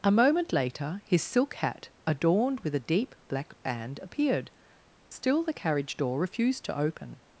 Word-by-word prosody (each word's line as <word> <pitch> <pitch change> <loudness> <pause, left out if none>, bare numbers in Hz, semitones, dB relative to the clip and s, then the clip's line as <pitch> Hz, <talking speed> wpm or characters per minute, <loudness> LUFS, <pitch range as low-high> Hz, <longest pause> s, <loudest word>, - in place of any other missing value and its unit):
A 200 - +6
moment 275 +11 +5
later 145 +9 -1
his 175 -5 +4
silk 255 +3 +2
hat, - - -4 0.2
adorned 185 - +3
with 155 -6 -3
a 145 - +2
deep 170 - 0
black 135 +1 -5
band, 125 +1 -5
appeared; 265 +8 0 0.6
still 280 +5 +1
the 320 -1 -2
carriage 145 - -1
door 130 -1 -1
refused 230 +9 0
to - - -4
open. 145 - -3
175 Hz, 160 wpm, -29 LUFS, -, 0.6 s, A